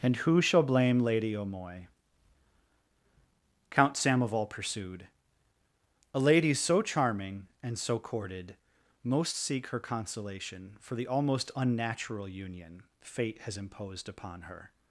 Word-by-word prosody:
"And 125 0 +3
who 165 +7 +5
shall 175 -1 +6
blame 125 -3 +4
Lady 110 -2 0
O'Moy?" 90 -3 -9 1.8
Count 140 0 +5
Samoval 120 -6 +2
pursued. 95 -5 -7 1.1
"A 135 - -1
lady 150 +2 +6
so 170 +8 +4
charming 100 - -2
and 120 -2 -7
so 120 -1 -1
courted 100 -4 -9 0.5
most 140 +7 0
seek 135 -2 -2
her 125 - -5
consolation 100 -4 -8
for 120 +3 -9
the 120 +1 -5
almost 135 0 0
unnatural 115 -5 -2
union 90 -2 -14 0.2
Fate 115 -2 -6
has 110 -3 -8
imposed 100 -2 -11
upon 90 0 -14
her. 90 0 -16
115 Hz, 120 wpm, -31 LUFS, 95-130 Hz, 1.8 s, shall